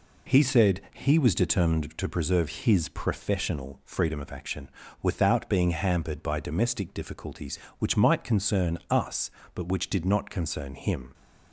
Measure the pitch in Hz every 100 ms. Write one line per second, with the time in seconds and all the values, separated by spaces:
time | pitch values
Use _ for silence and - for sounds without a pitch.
0 | _ _ - 135 135 120 104 90 - -
1 | - 160 131 - 87 - 85 80 73 -
2 | 82 90 78 90 78 - 120 98 80 -
3 | - - - 98 - 78 67 69 - -
4 | 82 73 71 67 - - 71 - - -
5 | 117 - 98 113 - 92 90 82 98 87
6 | 78 73 - 76 73 82 117 - 92 -
7 | 78 - 78 71 71 - - _ 110 -
8 | 123 160 - 107 - 98 87 82 _ 127
9 | - - - - - - 87 92 - 95
10 | 87 101 - 92 85 - 69 71 - 78
11 | 64 - _ _ _